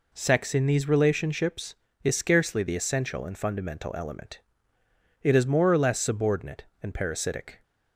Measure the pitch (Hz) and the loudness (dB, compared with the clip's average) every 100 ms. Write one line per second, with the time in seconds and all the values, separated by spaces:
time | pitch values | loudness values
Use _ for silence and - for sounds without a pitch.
0 | _ - - 127 - 139 139 143 139 147 | _ -8 2 2 2 0 2 2 2 4
1 | 147 147 156 151 165 - - - _ _ | 4 2 -4 -2 -4 -4 -14 -16 _ _
2 | 139 - - 170 160 110 95 87 - 135 | -2 -2 2 2 2 -2 -2 -2 -2 -2
3 | 127 64 71 95 107 101 92 78 - - | -2 -6 -8 -4 -4 -4 -6 -6 -8 -6
4 | 78 - - - _ _ _ _ _ _ | -8 -10 -14 -20 _ _ _ _ _ _
5 | _ _ 147 131 127 147 180 170 135 - | _ _ 4 4 4 2 4 4 2 0
6 | - 107 110 98 73 - - _ 104 - | -4 0 0 0 -4 -14 -20 _ -10 -4
7 | 90 80 - - - - _ _ _ | -4 -2 -4 -6 -12 -20 _ _ _